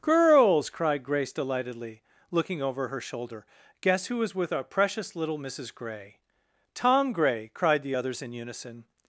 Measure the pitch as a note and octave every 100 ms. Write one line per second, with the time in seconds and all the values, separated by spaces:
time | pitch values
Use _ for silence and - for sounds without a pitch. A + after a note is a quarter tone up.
0 | - E4 E4 D4+ A3+ D#3+ - - E3 D3
1 | C3 C#3+ C3 - C3+ B2+ B2 A#2 A#2 G#2+
2 | _ _ _ E3+ E3 E3+ C3+ B2+ B2+ C3
3 | - B2 A#2+ A2 _ _ _ _ F#3 F#3
4 | - A#3+ A3 F#3 F3 C3+ - - G3 -
5 | - E3+ D#3+ D3+ C3+ - A#2+ - A#2 G#2+
6 | G2+ _ _ _ _ _ _ - B3 C4
7 | C#4 F3 D3 A2+ A2 - E3+ D3+ C#3 C3
8 | B2+ B2 B2 A#2+ A#2 A#2 B2 A#2 A2+ _